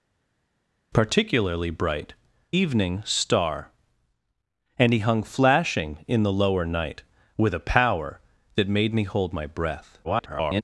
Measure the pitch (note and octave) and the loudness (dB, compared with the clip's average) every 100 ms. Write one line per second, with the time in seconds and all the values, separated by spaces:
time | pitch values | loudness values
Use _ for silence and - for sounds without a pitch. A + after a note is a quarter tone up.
0 | _ _ _ _ _ _ _ _ _ - | _ _ _ _ _ _ _ _ _ 0
1 | A2 - A3 B2+ F#2+ E2+ E2+ E2 E2 D2+ | 2 0 2 0 0 -2 -4 -2 -2 -2
2 | - - _ _ _ F3+ F#3 A#2 F#2 F#2 | -8 -20 _ _ _ 0 2 2 0 -2
3 | - - - A2 E2 C#2+ - _ _ _ | -4 -4 0 0 0 -4 -12 _ _ _
4 | _ _ _ _ _ _ _ - A#2+ A#2 | _ _ _ _ _ _ _ 0 2 4
5 | A2+ A2+ G#2 - C3 D3 E3+ - D#2 D2+ | 2 -2 -2 2 4 4 0 -6 -6 -10
6 | - A#2+ G#2 G2 G2 F#2+ E2+ E2 D#2 - | -2 0 2 2 2 2 0 -2 -4 -8
7 | _ _ _ - A2 E2+ - B2 B2 F#2 | _ _ _ 0 0 0 0 2 2 0
8 | C#2+ - _ _ _ - G2 G2+ A2 A2 | -4 -12 _ _ _ -2 0 2 2 0
9 | G2 G#2 F#2 E2+ D2 D#2+ E2 C#2 - - | 0 0 -2 -4 -6 -4 -4 -4 -14 -14
10 | E2 G#2+ - D2+ D#2 G2 | -4 -4 -4 -4 -2 0